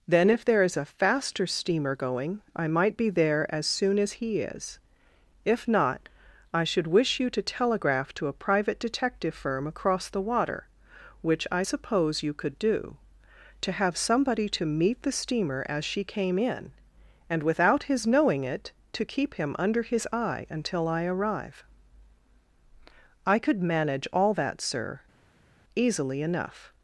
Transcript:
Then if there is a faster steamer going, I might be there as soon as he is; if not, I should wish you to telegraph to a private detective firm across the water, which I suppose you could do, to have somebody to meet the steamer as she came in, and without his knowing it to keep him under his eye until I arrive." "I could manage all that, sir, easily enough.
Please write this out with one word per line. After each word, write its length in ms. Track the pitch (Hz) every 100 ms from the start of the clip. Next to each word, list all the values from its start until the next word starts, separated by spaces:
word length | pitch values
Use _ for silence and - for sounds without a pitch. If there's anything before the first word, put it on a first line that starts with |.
| -
Then 220 | 170 185
if 140 | 226
there 200 | - 220
is 140 | 185 160
a 80 |
faster 600 | 143 _ 196 269 - -
steamer 500 | 180 - - 160 139
going, 460 | 135 131 127 147 208 _
I 120 | - 160
might 300 | 160 202 208
be 120 | 226
there 380 | 180 156 151 -
as 140 | 156 147
soon 320 | - 196 202
as 140 | 202
he 260 | - 226 196
is; 400 | - - - - _ _ _ _ _ _
if 220 | - 240 -
not, 420 | 214 135 - - _ - - _
I 100 | 165
should 240 | 165 - 160
wish 320 | 185 262 -
you 100 | 254
to 120 | 226
telegraph 720 | - - 247 214 147 131 135
to 120 | - 147
a 60 |
private 460 | - - 202 208 202
detective 540 | 233 - 254 - 165
firm 340 | - 139 135 147
across 420 | - 196 185 -
the 120 | 196
water, 460 | 196 240 175 - - _ _ - - -
which 260 | 160 160 -
I 120 | 180
suppose 600 | 190 285 - 202 156 151
you 100 | 151
could 260 | 147 151 139
do, 380 | 220 190 - - - - - - - -
to 120 | -
have 240 | 180 190 170
somebody 520 | - 240 269 226 208
to 140 | -
meet 380 | 160 151 180 254
the 100 | 277
steamer 540 | - - 240 165 131 -
as 160 | 147
she 200 | 147 208
came 340 | 196 214 185 185
in, 340 | 247 123 - - - - - _ -
and 140 | 165
without 420 | 147 160 185 285
his 220 | - 269 220
knowing 380 | 262 294 139
it 280 | 127 156 - _ _
to 120 | -
keep 300 | 220 - 277
him 200 | - 147 -
under 240 | 190 226
his 260 | 226 226 -
eye 340 | 233 214 123 -
until 400 | 160 151 175 165
I 160 | 165
arrive." 600 | 175 185 214 175 117 - - - _ - - _ _ _ _ _ _ - - - - _ -
"I 120 | 214
could 220 | 302 214
manage 460 | 175 160 151 135 -
all 200 | 180 202
that, 260 | 180 135 -
sir, 400 | - 127 101 135 _ _ _ _ _ _ _
easily 480 | - 247 180 135 139
enough. 500 | 156 175 - - - _